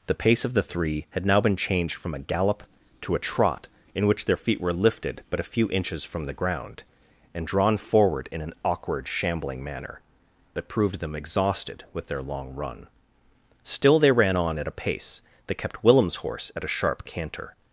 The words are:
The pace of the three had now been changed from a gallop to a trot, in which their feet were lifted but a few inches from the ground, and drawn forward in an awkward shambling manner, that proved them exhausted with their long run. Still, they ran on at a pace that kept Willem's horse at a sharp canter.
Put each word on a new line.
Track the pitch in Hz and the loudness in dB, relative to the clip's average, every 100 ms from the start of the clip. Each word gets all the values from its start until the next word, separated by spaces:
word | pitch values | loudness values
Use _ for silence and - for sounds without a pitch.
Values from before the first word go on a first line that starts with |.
| - | -4
The | |
pace | - 113 117 | 0 4 4
of | 123 | 2
the | 120 | 0
three | - 87 80 76 - | 0 -2 -2 -2 -4
had | 92 | -4
now | 95 101 | 2 4
been | 107 | 4
changed | 95 - 92 85 | 0 0 0 0
from | - 90 | -4 -8
a | 71 | -8
gallop | 71 87 98 - - _ _ _ | -4 0 0 0 -8 _ _ _
to | - | -2
a | 87 | -2
trot, | - - 101 69 - _ _ | -2 2 2 2 -12 _ _
in | - 101 | 0 2
which | 104 | 2
their | - 90 | 2 0
feet | - 110 | 0 0
were | 90 | 0
lifted | 87 110 - 71 64 - | 2 2 2 -8 -8 -6
but | - | -4
a | - | -2
few | - 110 | -2 0
inches | 95 90 80 | 0 -2 -6
from | - 85 | -6 -6
the | 71 | -6
ground, | 69 92 78 60 - - _ _ _ _ | -4 -4 -4 -8 -14 -20 _ _ _ _
and | 87 | -8
drawn | 82 95 101 107 | -2 2 2 2
forward | - 110 101 71 - | 2 4 4 2 -6
in | 82 | -8
an | 78 - | -8 -4
awkward | 95 85 - 73 67 | -4 -2 -4 -6 -4
shambling | - 90 82 69 65 | -4 -2 -2 -4 -6
manner, | 69 67 - - _ _ _ _ _ | -8 -10 -12 -16 _ _ _ _ _
that | 87 - | -10 -6
proved | 117 101 90 | 0 0 0
them | 80 | -6
exhausted | 76 76 101 98 98 - - - | -6 -2 0 0 0 -6 -12 -10
with | 85 - | -10 -6
their | 71 | -8
long | 67 69 65 | -6 -8 -8
run. | 65 69 55 53 _ _ _ _ _ _ _ | -8 -8 -8 -18 _ _ _ _ _ _ _
Still, | - - 139 156 | -6 2 6 6
they | 143 | 6
ran | 120 98 | 6 4
on | 92 82 78 | 4 0 -2
at | 71 | -6
a | - | -4
pace | - - - - _ _ - | -6 -4 -6 -8 _ _ -8
that | 95 | -6
kept | - - | -6 2
Willem's | 110 131 92 - | 6 6 6 -2
horse | 67 60 - | -6 -6 -8
at | - | -6
a | - | -4
sharp | - 87 - | 0 0 -2
canter. | - - 80 - - _ _ | -8 -8 -8 -8 -14 _ _